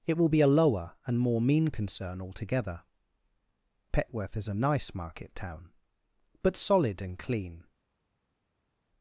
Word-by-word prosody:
It 165 -2 0
will 170 -1 +4
be 155 0 +3
a 145 - +7
lower 140 - +3
and 120 -1 -1
more 120 -2 +1
mean 150 +5 +3
concern 95 -7 -3
altogether. 95 -1 -5 1.1
Petworth 110 0 -4
is 110 - -3
a 100 - -4
nice 135 +5 0
market 85 -4 -12
town; 85 -1 -12 0.7
but 190 - +2
solid 155 - +3
and 90 -1 -9
clean. 90 -7 -6
110 Hz, 135 wpm, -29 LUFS, 90-140 Hz, 1.1 s, a